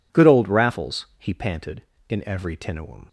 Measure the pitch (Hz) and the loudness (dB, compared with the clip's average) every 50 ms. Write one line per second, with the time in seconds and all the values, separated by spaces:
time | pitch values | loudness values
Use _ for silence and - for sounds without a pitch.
0 | _ _ _ 165 165 160 139 123 110 95 98 107 117 120 - - 78 80 - - | _ _ _ 6 8 8 8 6 4 2 2 2 2 2 -2 -6 -10 -10 -10 -12
1 | - _ _ _ - - 92 _ - 104 87 78 - - 80 - _ _ _ _ | -14 _ _ _ -10 -10 -8 _ -6 -8 -8 -6 -10 -12 -14 -14 _ _ _ _
2 | _ _ 113 101 - - 98 90 95 87 80 - - - 87 80 78 64 60 53 | _ _ -8 -8 -6 -6 -8 -8 -6 -8 -10 -8 -10 -10 -10 -10 -12 -14 -18 -20
3 | - - | -20 -20